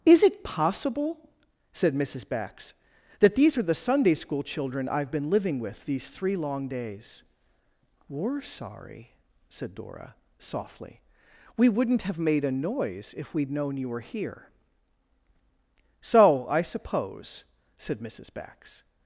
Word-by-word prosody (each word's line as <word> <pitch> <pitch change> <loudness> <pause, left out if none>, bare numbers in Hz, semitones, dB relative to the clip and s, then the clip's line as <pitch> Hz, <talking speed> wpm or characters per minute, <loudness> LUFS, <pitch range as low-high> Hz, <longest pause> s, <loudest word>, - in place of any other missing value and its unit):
"Is 335 +1 +11
it 400 0 +5
possible," 290 - -2 0.4
said 170 -5 +2
Missus 140 -2 -2
Bax, - - -7 0.5
"that 205 -2 +7
these 295 +2 +6
are 235 - +2
the 165 -2 +1
Sunday 255 - +4
school 145 -1 -4
children 135 -2 -4
I've 145 -2 -2
been 150 -1 -2
living 195 -8 +1
with 115 - -9
these 135 -3 -4
three 190 +1 -2
long 140 -5 -4
days?" 120 -5 -9 0.9
"We're 225 - -3
sorry," - - -11 0.3
said - - -9
Dora, - - -14 0.2
softly; - - -9 0.5
"we 245 +2 +7
wouldn't 245 +1 +2
have 195 -2 -5
made 155 -3 +2
a 140 - +1
noise 130 - -3
if 150 - -11
we'd 145 -3 -1
known 145 -1 -3
you 130 -1 -5
were 120 0 -6
here." 205 - -8 1.5
"So 195 - +7
I 160 +2 +2
suppose," 160 - -5 0.3
said - - -4
Missus - - -10
Bax. - - -14
160 Hz, 140 wpm, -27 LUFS, -, 1.5 s, Is